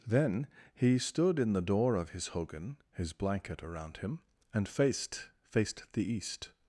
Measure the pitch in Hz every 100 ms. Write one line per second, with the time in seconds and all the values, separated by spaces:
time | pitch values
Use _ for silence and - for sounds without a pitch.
0 | 120 120 160 98 147 - - - 123 127
1 | - - 180 165 113 95 90 101 127 104
2 | 80 92 - 87 82 78 95 143 _ -
3 | 85 - 98 98 - 78 82 82 80 -
4 | 95 156 _ _ _ 110 98 - 139 113
5 | - - - _ _ 113 104 - - -
6 | 95 113 - - - _